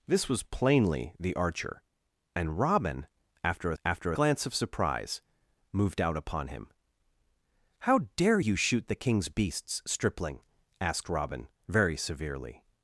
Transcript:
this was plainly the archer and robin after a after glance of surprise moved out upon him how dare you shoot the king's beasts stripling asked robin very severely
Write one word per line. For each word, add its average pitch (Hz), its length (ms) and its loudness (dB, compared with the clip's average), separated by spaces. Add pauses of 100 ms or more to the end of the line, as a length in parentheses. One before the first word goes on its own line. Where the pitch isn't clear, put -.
this 185 200 2
was 120 160 0
plainly 101 760 2
the 87 160 -2
archer - 480 -2 (520)
and 82 220 0
robin 104 500 0 (360)
after 85 280 0
a 78 140 -4
after 87 300 -2
glance 147 320 2
of 127 80 -6
surprise 71 680 -2 (500)
moved 98 300 0
out 82 140 0
upon 76 320 -4
him 58 220 -12 (1080)
how 254 200 4 (160)
dare 202 240 4
you 107 180 2
shoot 110 320 0
the 107 80 -2
king's 104 320 2
beasts - 580 -2
stripling 82 540 -2 (400)
asked 85 300 -4
robin 71 380 -4 (200)
very 87 280 2
severely 69 680 -8 (200)